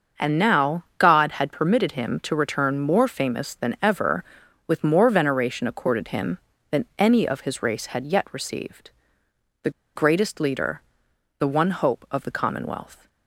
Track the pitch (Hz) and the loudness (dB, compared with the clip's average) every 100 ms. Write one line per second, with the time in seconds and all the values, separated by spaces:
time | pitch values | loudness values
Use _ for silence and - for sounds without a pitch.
0 | _ _ 151 151 226 165 139 170 _ _ | _ _ -2 2 4 4 2 -2 _ _
1 | 180 156 151 - 143 - 160 233 170 - | 6 6 4 0 -4 -2 0 2 0 -4
2 | 117 - - 156 147 - 139 139 143 185 | -6 -6 -4 -2 -2 0 0 0 2 2
3 | 254 - 135 123 147 - 123 - 208 202 | 2 0 -2 -2 -8 -6 -6 0 0 2
4 | 76 78 - - _ _ - 165 156 160 | 0 -2 -4 -20 _ _ -4 -2 2 4
5 | 240 196 147 131 123 - 123 - - 113 | 4 4 2 0 -2 -4 -6 -4 -2 -2
6 | - 107 - 180 _ _ _ 143 - - | -4 -6 -4 -6 _ _ _ -4 -4 0
7 | 208 240 170 135 - - 120 113 - 123 | 2 4 2 -4 -6 -4 -4 -4 -6 -8
8 | 143 190 - 131 - - - - - _ | -2 -4 -4 -10 -10 -8 -10 -14 -20 _
9 | _ _ _ _ _ _ 151 - _ - | _ _ _ _ _ _ -8 -8 _ 0
10 | 151 170 208 - 147 131 78 - _ _ | 2 2 -2 -4 -4 -4 -6 -8 _ _
11 | _ _ _ _ 143 147 175 180 147 117 | _ _ _ _ -2 0 0 0 -2 -2
12 | - 139 - - 120 73 - - - - | -6 -8 -6 -4 -4 -4 -8 -10 -12 -20
13 | _ _ | _ _